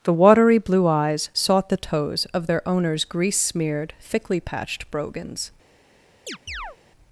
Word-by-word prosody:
The 175 Hz, -, +2 dB
watery 220 Hz, +6 st, +7 dB
blue 185 Hz, -4 st, +1 dB
eyes 150 Hz, -1 st, 0 dB
sought 190 Hz, 0 st, +1 dB
the 195 Hz, -, 0 dB
toes 150 Hz, -5 st, -3 dB
of 180 Hz, -1 st, -5 dB
their 170 Hz, -2 st, -2 dB
owner's 170 Hz, -4 st, -1 dB
grease 185 Hz, +3 st, -1 dB
smeared, 155 Hz, -2 st, -2 dB
thickly 220 Hz, -5 st, -4 dB
patched -, -, -9 dB
brogans. -, -, -8 dB
175 Hz, 125 wpm, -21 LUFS, 155-195 Hz, -, watery